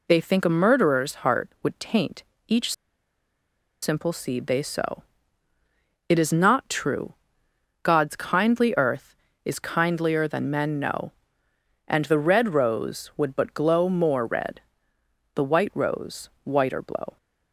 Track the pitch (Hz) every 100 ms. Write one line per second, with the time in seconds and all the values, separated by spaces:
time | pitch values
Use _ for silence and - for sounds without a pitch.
0 | - 170 - 190 180 165 196 269 170 131
1 | 143 - 135 117 - _ 151 - - 220
2 | 156 - _ _ _ 226 - - _ _
3 | _ _ _ _ _ _ _ _ - 156
4 | 170 - - 123 - 127 147 - - -
5 | _ _ _ _ _ _ _ _ _ _
6 | _ 170 156 165 190 254 _ - 147 123
7 | - _ _ _ _ _ _ _ - 165
8 | 156 - - 175 220 233 240 - 127 131
9 | _ _ _ _ - 147 - - 170 170
10 | 165 156 156 135 131 147 151 147 139 -
11 | - _ _ _ _ _ _ _ - 156
12 | 147 156 151 202 233 151 120 110 71 -
13 | - - 143 135 120 - 151 170 180 180
14 | 160 135 113 - - - _ _ _ _
15 | _ _ _ - 135 160 202 - 101 -
16 | - - - _ - 139 131 - - -
17 | - _ _ _ _